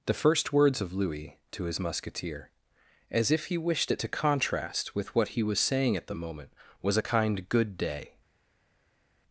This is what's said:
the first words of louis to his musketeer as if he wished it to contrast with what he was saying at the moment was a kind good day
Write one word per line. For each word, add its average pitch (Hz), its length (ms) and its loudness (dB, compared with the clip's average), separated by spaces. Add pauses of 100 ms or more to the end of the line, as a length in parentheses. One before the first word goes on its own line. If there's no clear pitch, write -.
the - 60 0
first - 380 2
words 143 300 4
of 90 120 -4
louis 78 440 -2 (140)
to 92 140 -4
his 82 140 -2
musketeer - 720 -6 (600)
as 113 180 2
if 156 180 0
he 175 100 -2
wished 165 340 0
it - 100 0
to - 80 -4
contrast - 840 -2
with - 220 -4
what 110 140 4
he 117 120 -2
was 104 180 0
saying 131 360 2
at 85 120 -6
the 85 60 -6
moment 80 360 -8 (320)
was 98 160 2
a 107 40 6
kind 107 480 0
good 110 300 2
day 73 380 -6 (1160)